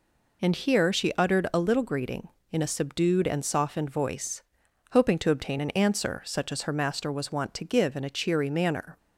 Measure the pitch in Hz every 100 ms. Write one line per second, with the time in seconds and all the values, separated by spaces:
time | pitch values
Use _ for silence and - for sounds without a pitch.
0 | _ _ _ _ - 269 - 247 170 196
1 | - - 180 190 180 170 175 247 233 143
2 | 123 117 - _ _ 160 147 - 147 -
3 | 175 180 170 139 - 151 147 - 147 147
4 | 135 82 - - _ _ _ _ _ 247
5 | 240 170 165 147 - 139 147 185 208 202
6 | - - - - - 143 - 147 143 -
7 | 151 143 143 147 135 - 160 247 160 135
8 | 139 - - 160 143 156 175 139 - -
9 | _